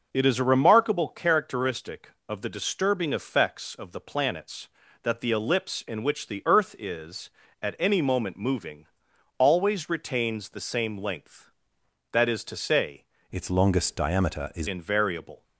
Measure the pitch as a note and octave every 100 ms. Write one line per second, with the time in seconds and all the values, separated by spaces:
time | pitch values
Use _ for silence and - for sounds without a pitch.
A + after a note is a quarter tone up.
0 | _ C3+ C3+ A#2 B2+ C3 D#3 A3 A3+ F3+
1 | D3 - E3+ D#3+ D3 B2+ C3 A#2+ - D#2+
2 | - _ - G#2+ A2 G2 - - G3 F#3+
3 | E3 B2 - C#3+ G#2+ - - - F#2+ F#2
4 | - D3 C3+ E2 - - - _ _ _
5 | A2+ A2+ A#2+ A2 A2 F3+ - - - A2
6 | B2 D3 - G2+ - G3+ G3 - G2+ E2
7 | D#2+ G2 - _ _ _ G#2 - F#3 G3+
8 | C#3 B2+ G#2 F2+ A#2 B2+ D#2+ D2+ _ _
9 | _ _ _ _ C3+ F3 G3 G3+ D3 E3
10 | - B2+ A#2 A2 - G#2 - B2 A2 G2+
11 | G2+ E2 _ - _ _ _ _ _ _
12 | _ A#2 A#2+ A2+ - - - D3+ E2 C#2+
13 | _ _ _ F2+ - F2+ G2 F2+ - -
14 | D2+ F#2 F2 D2+ D2 - F#2 F#2 E2 G#2
15 | G#2 E2+ D#2 D2 _